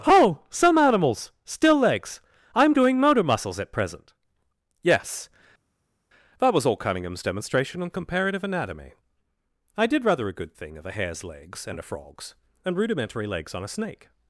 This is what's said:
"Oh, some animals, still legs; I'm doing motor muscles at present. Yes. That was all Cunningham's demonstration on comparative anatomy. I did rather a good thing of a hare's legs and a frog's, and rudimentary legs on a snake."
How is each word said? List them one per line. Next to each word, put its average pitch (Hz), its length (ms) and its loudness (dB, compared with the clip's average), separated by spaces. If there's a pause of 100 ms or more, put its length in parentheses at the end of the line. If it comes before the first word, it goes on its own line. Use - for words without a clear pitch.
"Oh, 302 320 6 (100)
some 349 280 4
animals, 208 540 2 (140)
still 311 320 4
legs; 175 440 0 (340)
I'm 294 180 4
doing 262 260 4
motor 269 240 4
muscles 107 360 -2
at 95 120 -8
present. 87 420 -6 (680)
Yes. - 480 0 (1080)
That 254 160 2
was 135 120 2
all 110 100 2
Cunningham's 90 460 -4
demonstration 123 600 -4
on 175 80 -8
comparative 190 540 -6
anatomy. 95 480 -8 (840)
I 220 100 0
did 262 180 -2
rather 147 240 0
a 95 40 -6
good 82 220 -10
thing 78 220 -14
of 80 100 -14
a 92 60 -8
hare's 90 320 -6
legs 78 420 -16
and 90 120 -10
a 82 40 -12
frog's, - 520 -14 (300)
and 185 120 -2
rudimentary 147 500 -4
legs 87 280 -6
on 92 100 -8
a 104 40 -12
snake." - 400 -10 (220)